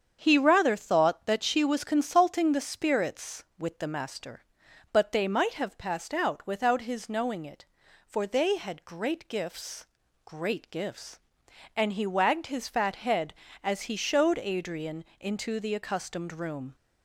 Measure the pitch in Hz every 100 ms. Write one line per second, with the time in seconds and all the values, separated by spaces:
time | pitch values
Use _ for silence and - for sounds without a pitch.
0 | _ _ 311 294 285 370 311 208 - 170
1 | 160 - - 220 - 311 294 294 - 302
2 | - 349 359 - 320 285 - - 311 262
3 | 160 - - - _ _ 165 165 156 151
4 | 135 - - 117 _ _ _ - _ 214
5 | 208 220 196 208 403 - 285 - 202 170
6 | - 311 294 147 - 196 247 247 233 240
7 | - 220 247 196 151 151 - _ _ _
8 | _ 220 202 247 349 403 202 156 - 170
9 | 233 330 - 220 170 - - - - _
10 | _ _ - 156 175 208 - 160 196 -
11 | - - _ _ _ - - - 214 196
12 | 202 185 190 320 - 269 - 240 202 -
13 | 233 202 151 - - - 196 196 - 214
14 | - 285 320 339 202 185 180 160 156 160
15 | - _ 196 208 - 220 214 208 - 185
16 | - 175 170 160 170 147 131 135 _ _